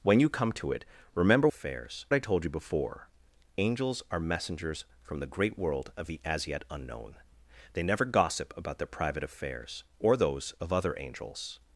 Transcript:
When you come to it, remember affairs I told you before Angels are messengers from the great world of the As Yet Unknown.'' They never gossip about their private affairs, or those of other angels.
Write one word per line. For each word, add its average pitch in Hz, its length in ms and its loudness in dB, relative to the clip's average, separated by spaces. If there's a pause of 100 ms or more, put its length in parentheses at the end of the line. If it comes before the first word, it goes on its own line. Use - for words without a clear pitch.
When 104 160 8
you 151 100 6
come 120 240 0
to - 180 -4
it, 64 120 -4 (300)
remember 110 340 6
affairs 65 680 -4
I 139 60 4
told 95 260 0
you 82 60 -2
before 73 580 -4 (480)
Angels 120 540 0
are 87 100 -2
messengers 82 640 -4 (180)
from 76 180 -8
the 67 60 -4
great 98 320 -2
world 73 380 -2
of 80 120 -8
the 80 180 -8
As 78 200 -2
Yet 73 220 -6
Unknown.'' 58 480 -12 (560)
They 87 100 -2
never 101 220 2
gossip 98 500 2
about 78 220 -6
their 82 100 -4
private 73 380 -2
affairs, 65 600 -10 (140)
or 110 160 6
those 73 460 2
of 85 100 -4
other 92 280 2
angels. - 640 -10 (160)